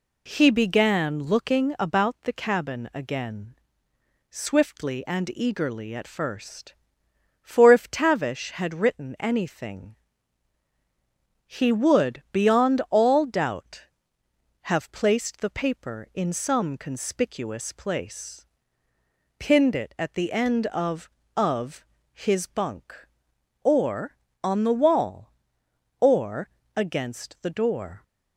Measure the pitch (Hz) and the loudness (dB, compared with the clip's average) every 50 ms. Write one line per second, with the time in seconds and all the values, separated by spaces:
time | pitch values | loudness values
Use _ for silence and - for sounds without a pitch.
0 | _ _ _ _ _ - - - 294 285 220 233 226 190 - 214 214 220 202 180 | _ _ _ _ _ -14 2 6 6 6 6 4 0 2 4 4 4 4 2 2
1 | 160 151 151 147 143 143 202 233 _ - 262 262 262 277 294 - 196 165 - 196 | 0 0 -2 -4 -2 0 0 0 _ 0 0 0 0 -2 -2 -4 -4 0 2 2
2 | 202 226 240 _ _ - - - - 220 202 185 147 135 131 120 117 - - 143 | 2 2 -2 _ _ -8 -8 -6 -4 -2 -2 -2 -2 -6 -8 -8 -10 -10 -10 -12
3 | 139 - 143 135 123 113 110 104 101 113 131 _ _ _ _ _ _ _ _ _ | -8 -6 -6 -6 -4 -6 -8 -10 -12 -14 -18 _ _ _ _ _ _ _ _ _
4 | _ _ _ _ _ _ - - - - - 294 294 - _ - - 139 131 127 | _ _ _ _ _ _ -14 -12 -8 0 2 2 2 2 _ -8 -6 -6 -6 -6
5 | - - 175 185 185 - - - 233 247 214 - 160 135 113 110 107 110 113 120 | -6 -4 -4 -4 -4 -6 -6 -4 -4 -4 -2 -2 -4 -4 -4 -8 -10 -10 -10 -10
6 | - - - - 160 131 104 104 - - - - - - _ _ _ _ _ _ | -12 -12 -8 -6 -6 -6 -6 -8 -14 -18 -20 -20 -20 -20 _ _ _ _ _ _
7 | _ _ _ _ _ _ _ _ _ - - 247 233 233 240 233 - - - - | _ _ _ _ _ _ _ _ _ -2 6 8 10 10 10 8 6 -8 -6 0
8 | 285 320 311 214 151 120 127 - - - - - 185 165 165 160 196 247 - - | 2 2 2 2 -2 -4 -4 -6 -10 -12 -8 -6 -6 -6 -4 0 -2 -2 -2 -2
9 | 143 131 127 - - 233 233 233 185 - - - 123 107 98 95 98 104 110 _ | -12 -12 -10 -6 -4 -2 -2 -2 -4 -6 -8 -12 -12 -10 -10 -12 -16 -18 -20 _
10 | _ _ _ _ _ _ _ _ _ _ _ _ _ _ _ _ _ _ _ _ | _ _ _ _ _ _ _ _ _ _ _ _ _ _ _ _ _ _ _ _
11 | _ _ _ _ _ _ _ _ _ _ - - 254 240 233 208 247 330 302 214 | _ _ _ _ _ _ _ _ _ _ -4 0 2 2 2 2 4 4 4 4
12 | 143 127 117 - _ _ - 196 202 214 220 233 254 262 262 254 - _ - 214 | 4 0 -4 -10 _ _ -2 2 4 4 4 4 4 2 2 0 -2 _ 2 4
13 | 226 247 262 294 311 254 - 190 156 127 104 87 _ _ - - - _ _ _ | 4 6 4 2 2 0 -2 -2 -2 -2 -4 -6 _ _ -20 -20 -20 _ _ _
14 | _ _ _ _ _ _ _ _ _ _ _ _ _ - 180 156 - _ - - | _ _ _ _ _ _ _ _ _ _ _ _ _ -2 -2 -2 -2 _ -10 0
15 | - 208 214 240 - - - _ - 202 _ - - 269 247 _ _ 131 113 110 | 2 2 2 2 -2 -8 -10 _ -8 -8 _ -4 -4 -4 -4 _ _ -10 -10 -10
16 | 107 _ _ 190 180 175 175 - - - 277 254 196 151 139 - - 147 135 123 | -12 _ _ -4 -4 -4 -4 -4 -2 0 0 0 0 -2 -6 -8 -8 -10 -8 -8
17 | - - - - 165 - - - 120 110 110 113 - - - - - 202 180 135 | -8 -12 -4 -4 -4 -4 -4 -8 -8 -8 -8 -8 -10 -12 -14 -10 -8 -6 -6 -6
18 | 87 107 - - - - - - _ _ _ _ _ _ _ _ _ _ _ _ | -6 -10 -14 -16 -16 -18 -18 -20 _ _ _ _ _ _ _ _ _ _ _ _
19 | _ _ _ _ _ _ _ _ - - 294 294 277 262 - 135 110 - _ - | _ _ _ _ _ _ _ _ 2 4 4 6 6 4 2 -2 -6 -8 _ -8
20 | 165 - _ - 180 - - 214 240 247 240 233 220 - - 165 175 170 165 160 | -8 -6 _ -6 -4 -4 -2 -2 0 0 0 0 -2 -2 -4 -2 -2 -2 -4 -6
21 | - _ _ _ _ _ _ 233 214 170 135 117 120 131 - - _ _ _ _ | -10 _ _ _ _ _ _ 0 0 0 0 -2 -4 -8 -10 -20 _ _ _ _
22 | _ _ _ - - 214 196 185 180 _ _ 220 196 147 104 95 _ - - - | _ _ _ -6 -2 0 0 0 -2 _ _ -4 -4 -4 -6 -12 _ -20 -20 -20
23 | - _ _ _ _ _ _ _ _ _ _ _ _ 262 302 269 175 123 101 110 | -20 _ _ _ _ _ _ _ _ _ _ _ _ 4 4 4 2 0 -2 -4
24 | 185 285 _ _ _ _ _ _ - 190 196 208 220 233 233 233 285 320 330 247 | -8 -10 _ _ _ _ _ _ -4 -2 0 0 2 0 2 4 4 4 4 4
25 | 135 95 98 90 107 _ _ _ _ _ _ _ _ _ _ _ _ _ _ _ | 0 -4 -8 -16 -20 _ _ _ _ _ _ _ _ _ _ _ _ _ _ _
26 | 233 277 262 170 113 101 104 131 202 _ _ _ _ _ _ 214 214 170 - 147 | 4 4 4 4 0 -4 -8 -8 -10 _ _ _ _ _ _ -6 -4 -4 -4 -6
27 | 127 120 120 - - - - _ - 180 160 - 226 240 196 123 101 85 87 101 | -6 -6 -10 -12 -16 -18 -20 _ -10 -8 -4 -2 -2 -2 -2 -4 -8 -12 -14 -18
28 | _ _ _ _ _ _ _ | _ _ _ _ _ _ _